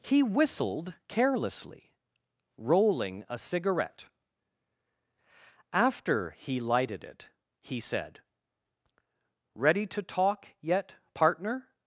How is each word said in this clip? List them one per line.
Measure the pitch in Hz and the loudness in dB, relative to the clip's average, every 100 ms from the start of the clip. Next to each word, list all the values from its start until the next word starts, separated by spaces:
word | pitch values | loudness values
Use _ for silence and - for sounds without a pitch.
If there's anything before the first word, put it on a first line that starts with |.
He | - 285 | 4 4
whistled | 254 202 311 - 110 110 175 - - | 4 4 2 2 -2 -2 -8 -16 -4
carelessly, | 214 262 254 107 - - - _ _ _ _ _ _ _ - | 2 2 2 -2 -6 -16 -18 _ _ _ _ _ _ _ -12
rolling | 113 180 220 151 98 95 98 | 2 4 4 2 -4 -6 -8
a | 120 | -10
cigarette. | - 175 185 175 92 - - _ _ _ _ _ _ _ _ _ _ _ _ - - _ _ | -4 -4 -2 -2 -4 -8 -20 _ _ _ _ _ _ _ _ _ _ _ _ -20 -20 _ _
After | 175 247 - - 120 85 | 0 0 0 -2 0 -2
he | - - 127 | -8 -6 -4
lighted | 117 120 127 98 | 0 0 0 -6
it | 90 - - _ _ _ | -12 -18 -20 _ _ _
he | - 127 | -10 -8
said: | - 110 76 - _ _ _ _ _ _ _ _ _ _ _ _ _ | -4 -6 -6 -14 _ _ _ _ _ _ _ _ _ _ _ _ _
"Ready | - 139 180 | 0 2 2
to | 208 - | -2 -6
talk | 185 - 190 202 - _ | -6 0 0 0 -12 _
yet, | 151 185 - - _ | -2 -2 -2 -20 _
partner?" | - 160 170 202 262 - _ | 2 2 4 -6 -6 -10 _